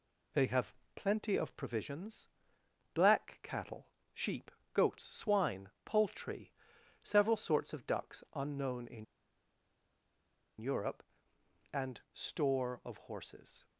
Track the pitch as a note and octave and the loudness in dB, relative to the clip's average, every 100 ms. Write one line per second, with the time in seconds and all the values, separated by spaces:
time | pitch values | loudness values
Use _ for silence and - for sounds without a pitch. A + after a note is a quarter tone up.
0 | _ _ _ - B2+ B2+ - - _ - | _ _ _ 0 4 2 0 -12 _ -4
1 | G3 G#3+ - F#3+ D3+ - B2+ A2+ G2+ D3 | -2 0 0 0 -2 -6 -4 -4 -4 -8
2 | G3+ - - _ _ _ _ _ _ - | -8 -12 -18 _ _ _ _ _ _ 4
3 | F#3+ G#3+ - - - A2 - - - _ | 6 6 2 -16 -6 -6 -6 -10 -12 _
4 | _ - - C3 - _ _ - D#3 - | _ -6 -4 -4 -8 _ _ 4 4 2
5 | - - - G3+ D3+ F#2+ G2 _ - G#3+ | -14 -6 2 4 4 0 -10 _ 2 4
6 | G#3+ - - - - _ - - _ _ | 4 -2 -6 -6 -8 _ -20 -20 _ _
7 | - G#3 G3+ A3+ - D3+ D3 C3+ - A2 | 2 4 6 2 4 2 2 -10 -2 -2
8 | - - - - C#3+ C#3 C3+ B2 B2 A2+ | -2 -14 -8 -4 -2 0 -2 -2 -6 -10
9 | G#2+ _ _ _ _ _ _ _ _ _ | -12 _ _ _ _ _ _ _ _ _
10 | _ _ _ _ _ - A#2 B2 G#2 - | _ _ _ _ _ -6 -2 0 -2 -6
11 | - _ _ _ _ _ _ C#3 C3 A#2+ | -18 _ _ _ _ _ _ -4 -4 -8
12 | _ - - - C#3+ C3+ B2 B2 A#2+ A2+ | _ -8 -6 0 2 2 0 -4 -8 -12
13 | - G#2 - G#2+ - - - | -8 -8 -8 -14 -16 -18 -20